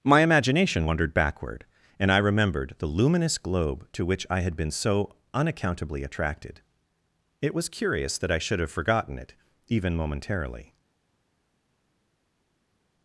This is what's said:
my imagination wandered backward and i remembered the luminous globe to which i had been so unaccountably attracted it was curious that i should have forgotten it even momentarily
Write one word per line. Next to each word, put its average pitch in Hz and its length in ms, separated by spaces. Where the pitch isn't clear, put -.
my 143 180
imagination 147 680
wandered 80 300
backward 71 500
and 95 140
i 98 60
remembered 101 600
the 85 80
luminous 147 520
globe 82 540
to 95 120
which 90 240
i 92 120
had 87 140
been 80 160
so 101 440
unaccountably 87 720
attracted - 580
it 143 140
was 170 160
curious 104 480
that 87 120
i 82 60
should 90 220
have 80 120
forgotten 87 460
it 62 160
even 92 280
momentarily 73 800